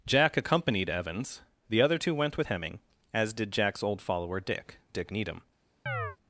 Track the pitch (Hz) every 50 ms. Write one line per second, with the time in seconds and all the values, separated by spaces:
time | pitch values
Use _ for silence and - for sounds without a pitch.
0 | _ - 131 135 151 151 - 135 - - - 170 - - 113 95 92 87 82 90
1 | 85 82 85 101 139 - - - - _ _ _ _ - 110 113 127 147 165 160
2 | - 175 160 147 147 147 - - 151 - 101 87 82 - - - _ _ _ _
3 | _ _ - 113 110 110 110 113 110 101 98 - 104 101 - - - 104 104 98
4 | - - 92 87 87 85 92 95 95 - 110 - - - - - _ _ - 92
5 | 87 - 95 107 104 85 82 85 - _ _ _ _ _ _ _ _ - - 508
6 | 605 554 494 _ _